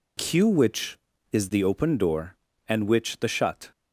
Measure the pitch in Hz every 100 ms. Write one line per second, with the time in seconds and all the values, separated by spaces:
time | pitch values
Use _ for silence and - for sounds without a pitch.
0 | _ - - 165 220 180 113 - - -
1 | _ _ _ 110 95 101 95 98 156 135
2 | 90 80 82 _ _ _ - 110 104 113
3 | - - 117 - 104 - - _ _